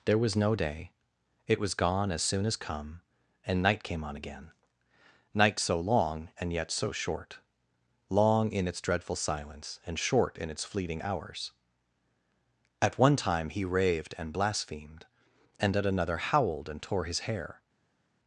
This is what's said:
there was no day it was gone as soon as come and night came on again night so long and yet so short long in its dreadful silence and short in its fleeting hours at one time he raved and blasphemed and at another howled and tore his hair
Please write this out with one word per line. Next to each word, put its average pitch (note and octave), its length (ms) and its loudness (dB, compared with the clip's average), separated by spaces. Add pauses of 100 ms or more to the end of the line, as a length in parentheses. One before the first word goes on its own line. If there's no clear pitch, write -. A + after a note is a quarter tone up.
there G#2 120 6
was A2 180 2
no G#2 200 4
day D#2+ 380 -2 (540)
it A2 140 4
was G2+ 140 -2
gone F#2+ 360 2
as E2 140 -2
soon G2 220 0
as A2 100 0
come D#2 460 -8 (440)
and F#2 160 2
night G2 220 2
came E2+ 180 -6
on D2 140 -8
again D2 380 -12 (840)
night G#2 240 4
so F2 220 0
long E2+ 480 0 (100)
and F2 140 -2
yet E2 180 -2
so - 220 -2
short - 460 -6 (720)
long A2 440 4
in F#2+ 160 0
its E2+ 120 -6
dreadful F2+ 360 -2
silence D2+ 680 -6
and E2 140 -6
short - 400 2
in E2 120 -6
its D#2 140 -8
fleeting E2 380 -4
hours D#2+ 520 -8 (1300)
at - 200 2
one C#3 180 8
time E2 320 0
he F#2+ 160 -4
raved F2+ 540 0
and D#2+ 140 -6
blasphemed D#2+ 760 -4 (520)
and G2 160 2
at G2+ 120 2
another F2 320 2
howled E2 500 0
and D#2 140 -10
tore F2+ 220 -2
his E2+ 160 -4
hair F#2+ 420 -8 (640)